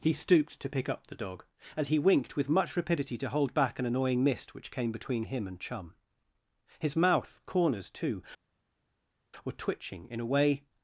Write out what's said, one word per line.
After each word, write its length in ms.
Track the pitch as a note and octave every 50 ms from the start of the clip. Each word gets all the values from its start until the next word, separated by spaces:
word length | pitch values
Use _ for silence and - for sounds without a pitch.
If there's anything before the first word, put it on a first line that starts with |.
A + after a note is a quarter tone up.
He 120 | - D#3+ D#3+
stooped 460 | - - - F#3 D#3+ D3 - - -
to 100 | - C3+
pick 200 | - C3+ B2+ -
up 180 | B2+ - -
the 80 | - -
dog; 280 | - G#2+ F#2+ F#2 F2+ - _ _ _ - - -
and 80 | - D3+
he 140 | - D3+ D3+
winked 360 | D3 F#3+ F#3+ C#3+ A#2+ - -
with 140 | D3 C#3 -
much 260 | D3+ F#3+ F#3 E3 -
rapidity 440 | - C3 - E3+ C#3+ C#3 - B2+ A2+
to 100 | C3+ A2
hold 240 | - D3+ C#3+ B2+ -
back 240 | D3+ C3+ B2 -
an 80 | - B2+
annoying 380 | B2 A#2+ C3 C3 C3 B2+ B2 B2+
mist 320 | C#3 B2+ - - - -
which 160 | B2 - -
came 200 | - C3 A#2+ A#2
between 340 | A2 A2+ - - B2+ A2+ A2
him 220 | F#2+ B2+ B2+ G#2
and 120 | F#2 F#2 F2+
Chum. 340 | - - C3 G#2 F2 E2 - _ _ _ _ _ _ _ _ _ _ _ _ _ _ _ - _
His 160 | - D3 -
mouth 440 | D#3+ F3 F#3 F3 C3 - - - - _
corners, 460 | - - F#3 F3 D#3 A#2 G2 F#2 -
too, 320 | - - - D3 A2 F#2 - - - _ _ _ _ _ _ _ _ _ _ _ _ _ _ _ _ _ _ _ - - _
were 80 | C3 -
twitching 560 | - - - F3 _ - - F#2+ F2 E2 -
in 100 | A#2 A2+
a 60 | A#2
way 400 | A#2 C3+ C#3 D3 D3 C#3+ C#3 _ _ _ _